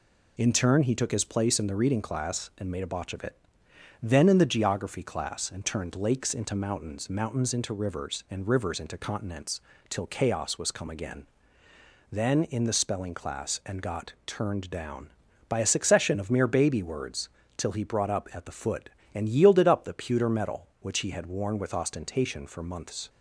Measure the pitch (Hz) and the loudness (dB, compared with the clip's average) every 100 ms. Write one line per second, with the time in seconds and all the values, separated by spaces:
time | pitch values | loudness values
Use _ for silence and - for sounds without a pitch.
0 | _ _ _ - 117 113 123 143 131 110 | _ _ _ 0 2 4 6 6 4 0
1 | 120 104 - 117 117 - 104 98 131 120 | 0 0 0 0 2 2 0 2 2 2
2 | - 78 78 - - - 95 90 95 90 | -2 -4 -4 -6 -10 -10 -6 -4 -4 -6
3 | - - - _ _ _ _ - - - | -6 -8 -10 _ _ _ _ -20 -20 -10
4 | 113 131 180 190 151 117 104 101 98 - | 4 8 8 8 6 4 2 2 -4 -10
5 | 87 85 71 - - 92 - 107 87 90 | -8 -6 -6 -6 -8 -6 -4 -2 -4 -2
6 | 104 131 - 123 - 101 98 98 82 71 | 0 0 0 -4 -2 -2 -2 -4 -6 -10
7 | - 95 110 135 123 120 117 101 104 85 | -6 -4 -2 0 0 -2 -4 -4 -4 -4
8 | 71 - - 95 95 127 98 76 80 90 | -8 -10 -8 -6 2 2 2 -6 -8 -8
9 | - 104 - 78 - - _ - _ - | -6 -6 -6 -10 -8 -10 _ -20 _ -8
10 | 85 - 131 87 73 - 85 - 80 80 | -6 0 0 0 -4 -6 -6 -6 -10 -8
11 | 76 65 67 _ _ _ - - - _ | -10 -10 -18 _ _ _ -20 -20 -20 _
12 | _ 104 117 139 165 120 117 - - 95 | _ 0 2 4 2 0 0 0 0 -2
13 | 90 85 82 69 71 - - 95 92 85 | -4 -6 -6 -6 -6 -8 -6 -6 -4 -6
14 | - - - - 107 101 92 90 78 67 | -8 -16 -14 -6 -2 -2 -4 -8 -8 -12
15 | - _ _ _ _ 113 110 156 - 208 | -14 _ _ _ _ 0 2 2 6 6
16 | - 104 98 123 127 127 147 123 85 76 | 6 -2 2 2 4 6 4 2 -4 -8
17 | 65 - - _ _ - 113 98 101 107 | -8 -8 -10 _ _ -4 -4 -2 -2 0
18 | 101 98 - 90 - - 113 95 - _ | 0 -2 -4 -14 -12 -4 -4 -4 -8 _
19 | _ 104 110 127 196 185 175 160 - - | _ -4 0 6 8 8 6 4 0 -12
20 | - 120 117 110 98 - - _ 98 - | 0 2 2 2 0 -4 -12 _ -4 -4
21 | 101 92 85 92 101 107 92 90 82 85 | -4 -6 -6 -4 -2 -2 -2 -4 -4 -6
22 | 76 - 127 80 69 - 85 87 - - | -4 0 0 -4 -10 -10 -8 -8 -10 -12
23 | - _ | -14 _